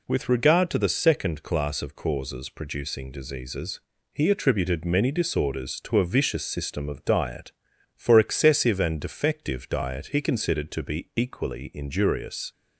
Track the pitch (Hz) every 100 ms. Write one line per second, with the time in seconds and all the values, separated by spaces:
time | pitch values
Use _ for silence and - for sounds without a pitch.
0 | - 127 - 120 147 170 180 113 98 -
1 | 165 151 90 78 - 82 73 76 71 -
2 | 80 71 67 65 67 - 73 73 67 -
3 | 67 69 67 65 65 71 85 - _ _
4 | _ - 165 202 - 104 87 85 85 90
5 | 123 160 165 90 71 65 64 - - 110
6 | 87 117 139 82 - - - - 71 69
7 | - 101 65 58 - _ _ _ _ _
8 | - 113 104 - 151 147 123 95 85 80
9 | 82 - 156 - - 64 - 71 65 65
10 | - 147 143 127 - 76 76 - 73 78
11 | - - 123 - 67 60 71 73 71 80
12 | 101 65 57 - - _ _